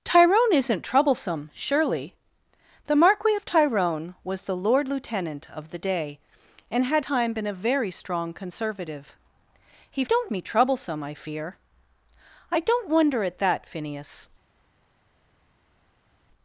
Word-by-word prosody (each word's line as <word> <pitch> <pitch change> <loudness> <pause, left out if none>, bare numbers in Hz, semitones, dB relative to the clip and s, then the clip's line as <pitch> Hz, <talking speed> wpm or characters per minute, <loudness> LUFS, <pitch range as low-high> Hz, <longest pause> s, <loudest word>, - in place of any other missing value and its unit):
"Tyrone 385 +7 +7
isn't 260 - +2
troublesome, 225 - +1
surely?" 300 +3 -1 0.7
The 300 - +2
Marquis 420 +7 +6
of 410 -1 -3
Tyrone 185 - +1
was 190 0 -6
the 190 - -3
Lord 240 +10 +2
Lieutenant 195 - -5
of 155 +1 -12
the 175 - -7
day, 165 -6 -3 0.5
and 245 +2 +2
had 305 +3 +2
time 245 -5 0
been 220 -2 -4
a 205 - -2
very 230 +3 0
strong 170 -1 -5
Conservative. 180 -5 -7 0.7
"He 265 -1 -1
don't 470 - 0
me 185 - -2
troublesome, 230 - +1
I 145 +1 -7
fear." 155 +4 -9 1.0
"I 335 - +3
don't 465 +1 0
wonder 300 -9 +3
at 180 0 -5
that, 190 -2 +1
Phineas." 145 -3 -9
215 Hz, 130 wpm, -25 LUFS, -, 1.0 s, Tyrone